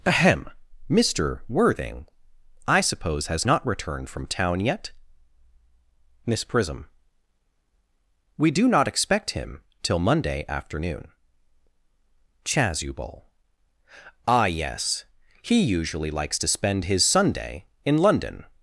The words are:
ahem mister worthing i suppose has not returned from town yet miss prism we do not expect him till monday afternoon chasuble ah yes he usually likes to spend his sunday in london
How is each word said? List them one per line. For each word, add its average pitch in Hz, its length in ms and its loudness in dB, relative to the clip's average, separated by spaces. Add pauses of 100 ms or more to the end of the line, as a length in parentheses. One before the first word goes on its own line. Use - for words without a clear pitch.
ahem 156 440 4 (420)
mister 127 580 2
worthing 85 600 -2 (600)
i 170 140 4
suppose 76 460 -2
has 82 180 -4
not 135 240 0
returned 71 420 -6
from - 180 -10
town 90 340 -2
yet 135 320 -4 (1300)
miss 117 200 -2
prism 80 420 -2 (1500)
we 156 140 4
do 202 180 4
not 156 180 4
expect - 440 -2
him 62 300 -8 (220)
till 90 160 2
monday 87 480 2
afternoon 78 640 -6 (1400)
chasuble 76 800 -4 (1000)
ah 117 200 4
yes 78 600 -4 (380)
he 233 180 4
usually 82 500 0
likes 76 280 -4
to - 80 -2
spend 98 380 0
his 92 200 2
sunday 67 600 0 (200)
in 147 120 4
london 104 480 2 (180)